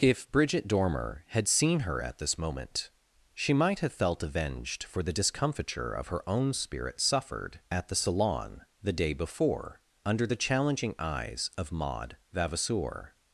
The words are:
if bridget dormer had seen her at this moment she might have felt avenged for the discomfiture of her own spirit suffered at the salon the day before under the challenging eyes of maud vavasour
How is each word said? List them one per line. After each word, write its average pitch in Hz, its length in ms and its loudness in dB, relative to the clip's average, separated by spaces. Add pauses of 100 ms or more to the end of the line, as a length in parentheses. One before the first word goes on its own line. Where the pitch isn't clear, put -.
if 131 300 4
bridget 147 360 2
dormer 87 600 2
had 110 200 2
seen 160 340 4
her 82 200 -2
at - 160 -6
this - 180 -2
moment 73 540 -4 (460)
she - 180 2
might 170 260 4
have 151 140 -2
felt 87 300 2
avenged 71 600 -4
for - 200 -4
the 85 100 0
discomfiture 120 800 -2
of - 140 -6
her - 200 -4
own 127 260 2
spirit - 460 -6
suffered 52 600 -2 (100)
at 90 180 -2
the 95 80 -4
salon 87 720 0 (160)
the 98 120 0
day 80 200 2
before 80 680 -2 (240)
under 110 220 2
the 110 120 0
challenging 135 600 0
eyes 60 600 -4
of 90 120 -4
maud 67 460 -4 (160)
vavasour 82 840 -2 (200)